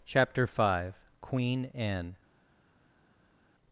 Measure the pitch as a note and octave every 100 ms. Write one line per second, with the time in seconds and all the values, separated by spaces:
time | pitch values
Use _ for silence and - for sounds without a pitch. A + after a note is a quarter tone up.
0 | - C3+ B2 - B2 - G#2+ F2+ F2+ -
1 | - _ - C3 B2 B2+ C3 - G#2+ F#2+
2 | F2 F#2+ _ _ _ _ _ _ _ _
3 | _ _ _ _ _ _ _